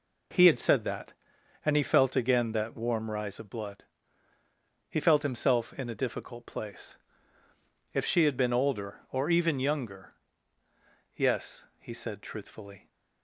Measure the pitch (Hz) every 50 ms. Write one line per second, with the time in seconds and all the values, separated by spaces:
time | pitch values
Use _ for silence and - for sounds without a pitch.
0 | _ _ _ _ _ _ - - 180 175 139 - - - 147 120 104 104 98 101
1 | - - - _ _ _ _ _ _ _ _ _ _ 151 147 151 139 - - 147
2 | 131 131 - 135 117 123 127 123 117 113 110 110 107 120 135 113 113 120 120 110
3 | 110 110 107 104 107 104 - - 110 101 - 117 107 101 101 - - _ _ _
4 | _ _ _ _ _ _ _ _ _ _ _ _ _ _ _ _ _ _ - 151
5 | - 175 156 143 - 135 127 - - 143 127 120 117 - - - 127 120 113 104
6 | 135 120 - 135 113 - 123 120 120 - - 123 107 104 98 - - - - _
7 | _ _ _ _ _ _ _ _ _ _ _ _ _ _ _ _ _ - _ 139
8 | 131 - - 175 160 147 135 120 127 120 120 123 139 143 127 104 101 101 - -
9 | - _ - 131 139 165 170 170 160 165 147 131 131 139 151 147 127 101 98 95
10 | 101 - _ _ _ _ _ _ _ _ _ _ _ _ _ _ _ _ _ _
11 | _ _ _ - 135 127 117 98 - - - - - _ _ _ _ - 117 -
12 | - 117 104 101 - - - 110 98 - - - 101 101 98 - _ _ _ _
13 | _ _ _ _